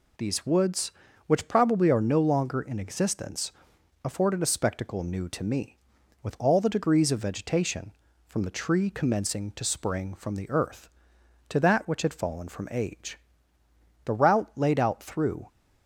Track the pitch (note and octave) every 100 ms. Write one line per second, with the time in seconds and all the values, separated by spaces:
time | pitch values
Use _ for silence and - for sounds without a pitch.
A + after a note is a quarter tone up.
0 | _ - G#2+ F#2+ - F3 F#3+ F3+ - _
1 | - _ - D#3 - A3+ A#3+ G#3 F3+ A#2+
2 | A2 D#3 D#3 C#3+ C3 C3 - A2+ F#2+ -
3 | F#3+ - - G2+ - _ _ _ _ _
4 | C#3+ - F#3+ F#3+ D#3 - A#2 - A2 G2
5 | F2 F#2 F2 - F#2+ C3+ - _ _ _
6 | _ _ A2+ - B2+ F3+ G#3+ G#3+ E3 D#3
7 | D3 A#2+ G#2 G2 - E3+ F3 - F#2+ _
8 | _ _ _ - F#2 - - F3 G3 -
9 | C3 G#2 G2+ G#2 G2+ - - - G#2 F#2
10 | F#2+ G2 G#2 G2 G2 D3 - - - _
11 | _ _ _ _ _ D3 E3 A3 - D#3
12 | D#3+ - F2+ E2 F2 - G2 B2 G#2+ -
13 | - - _ _ _ _ _ _ _ _
14 | - G#2+ D3 G#3+ - - C#3+ C#3 A#2 -
15 | - - C#3+ - - _ _ _